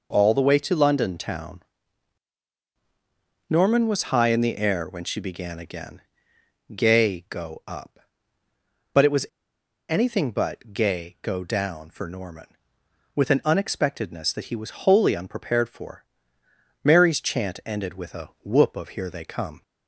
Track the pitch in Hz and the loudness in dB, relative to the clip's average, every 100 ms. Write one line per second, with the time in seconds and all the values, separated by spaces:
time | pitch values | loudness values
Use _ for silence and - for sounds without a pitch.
0 | _ 104 101 117 135 143 - 165 147 143 | _ 4 4 4 4 2 2 2 4 4
1 | 104 87 - 85 80 85 _ _ _ _ | -2 -4 -6 -6 -8 -14 _ _ _ _
2 | _ _ _ _ _ _ _ _ _ _ | _ _ _ _ _ _ _ _ _ _
3 | _ _ _ _ _ 160 196 233 226 202 | _ _ _ _ _ 2 4 2 0 -2
4 | - 127 117 117 120 98 104 92 82 87 | 0 2 4 4 2 0 0 0 -4 -8
5 | 87 - 95 87 87 85 85 87 82 - | -8 -6 -8 -8 -10 -10 -12 -12 -12 -16
6 | _ _ _ _ _ _ _ 110 113 113 | _ _ _ _ _ _ _ 0 4 4
7 | 110 87 _ 98 82 80 - 82 - _ | 4 -2 _ -10 -8 -12 -10 -12 -12 _
8 | _ _ _ _ _ _ _ _ _ 147 | _ _ _ _ _ _ _ _ _ 4
9 | 143 143 - _ _ _ _ _ - 170 | 6 2 -2 _ _ _ _ _ -4 0
10 | 240 202 135 107 87 - 117 101 104 90 | 2 0 0 0 -2 -4 -10 -2 0 0
11 | 85 _ - 92 90 104 98 80 80 - | -8 _ -6 -4 -2 -2 -2 -8 -14 -10
12 | 87 92 92 82 - _ _ _ _ _ | -10 -8 -10 -12 -18 _ _ _ _ _
13 | _ - 135 139 - 170 196 - 143 - | _ -2 2 2 2 0 -2 -2 -2 -2
14 | 95 87 80 - - 113 110 - - 196 | -8 -6 -6 -6 -8 -8 -8 -2 4 4
15 | 185 92 95 - - 120 117 - - - | 4 0 -6 -10 -2 0 -2 -6 -12 -12
16 | _ _ _ _ _ _ _ _ 139 170 | _ _ _ _ _ _ _ _ 4 6
17 | 175 156 - 131 98 87 - 104 95 92 | 6 2 -4 -2 -4 -6 -8 -6 -6 -8
18 | 87 87 - _ 101 123 135 - 85 - | -10 -10 -12 _ 0 2 2 0 -10 -8
19 | 92 85 - - 92 73 _ _ | -8 -8 -10 -8 -8 -10 _ _